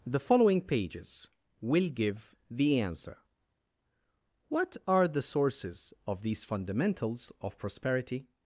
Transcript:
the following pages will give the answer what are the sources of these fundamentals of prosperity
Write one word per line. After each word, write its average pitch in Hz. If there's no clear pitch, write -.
the 127
following 220
pages -
will 160
give 110
the 139
answer 90
what 359
are 185
the 147
sources 131
of 101
these 110
fundamentals 113
of -
prosperity 127